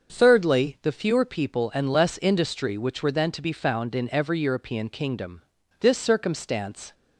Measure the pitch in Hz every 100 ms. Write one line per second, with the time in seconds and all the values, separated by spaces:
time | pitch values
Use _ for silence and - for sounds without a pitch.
0 | _ - 247 240 170 131 143 - 156 -
1 | 214 240 254 - 139 123 117 139 139 139
2 | 170 - 185 196 156 - 123 101 123 -
3 | 147 143 160 156 156 151 147 113 117 127
4 | 123 139 147 170 143 127 - 117 110 -
5 | 143 120 92 87 _ _ _ _ 233 262
6 | - 220 185 156 - 110 101 - - _
7 | _